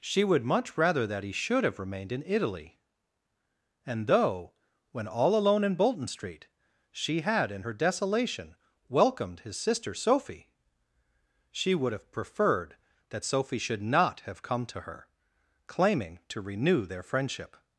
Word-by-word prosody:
She 195 - +2
would 195 -3 +4
much 240 -7 0
rather 160 -7 +4
that 105 -2 -5
he 100 - -7
should 245 - +1
have - - 0
remained 95 +1 -8
in 130 +3 -4
Italy. 95 - -2 1.1
And 110 -3 -5
though, 90 -2 +3 0.4
when 110 - -7
all 120 - +3
alone 205 -1 +5
in 200 -2 +2
Bolton 220 +8 +2
Street, - - -9 0.4
she 160 +2 -2
had 215 - +1
in 100 -1 -9
her 115 +4 -6
desolation 185 - 0 0.3
welcomed 90 -1 +2
his 105 -4 -10
sister 230 +1 -1
Sophie, 260 - 0 1.0
she 185 - +1
would 130 -9 0
have 105 - -10
preferred - - 0 0.3
that - - -8
Sophie 135 -2 -1
should 110 0 -3
not 155 +12 +3
have - - -12
come 125 -1 -2
to - - -10
her, - - -14 0.6
claiming 85 +2 +1
to 110 - -7
renew 110 - +1
their 90 0 -9
friendship. 130 +5 -4
130 Hz, 150 wpm, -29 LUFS, -, 1.1 s, alone